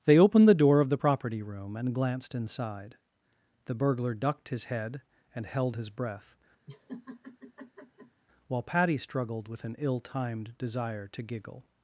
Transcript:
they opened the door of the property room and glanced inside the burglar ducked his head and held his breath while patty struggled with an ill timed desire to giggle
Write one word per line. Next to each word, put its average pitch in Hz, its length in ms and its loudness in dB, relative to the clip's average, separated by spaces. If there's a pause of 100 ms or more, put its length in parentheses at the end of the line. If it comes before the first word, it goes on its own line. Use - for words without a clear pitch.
they 151 120 10
opened 214 320 10
the 208 60 8
door 143 240 6
of 139 100 2
the 135 80 0
property 127 480 0
room 101 320 -10
and 120 200 -4
glanced 127 400 -4
inside 110 640 -8 (680)
the 127 100 -6
burglar 123 400 0
ducked 135 340 -4
his 120 160 -6
head 120 360 -8 (340)
and 117 100 -8
held 127 320 -2
his 110 140 -8
breath 104 460 -10 (2000)
while 123 160 -6
patty 175 340 0
struggled 113 500 -8
with 113 160 -12
an 113 140 -8
ill 135 220 -2
timed 117 580 -8
desire 113 500 -8
to 120 140 -12
giggle 113 420 -12 (200)